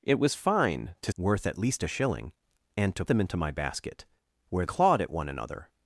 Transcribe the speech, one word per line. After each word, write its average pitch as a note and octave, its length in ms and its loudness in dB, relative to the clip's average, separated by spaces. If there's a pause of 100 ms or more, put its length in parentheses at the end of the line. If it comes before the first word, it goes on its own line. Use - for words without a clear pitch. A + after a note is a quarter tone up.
It C3+ 140 4
was C#3+ 160 2
fine G2+ 680 0
to - 160 -2
worth G2+ 260 2
at - 140 -2
least A#2+ 240 0
a E2+ 40 -2
shilling, D#2 460 -2 (420)
and G2+ 200 2
to F2+ 120 -4
them A#2 140 4
into F#2 180 0
my D#2 140 0
basket, - 520 -8 (460)
where F2+ 160 0
clawed E3+ 380 4
at E2 100 -2
one D2+ 180 -4
another. B1 400 -8 (160)